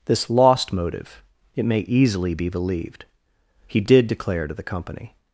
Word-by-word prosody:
This 115 0 0
lost 130 0 +4
motive, 85 -3 -7 0.3
it 120 - -3
may 115 -2 +1
easily 105 -9 +1
be 85 +2 -4
believed, 90 -1 -6 0.6
he - - 0
did 125 +3 +6
declare 90 -8 -5
to 80 - -9
the - - -12
company. - - -11
105 Hz, 155 wpm, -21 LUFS, 90-125 Hz, 0.6 s, did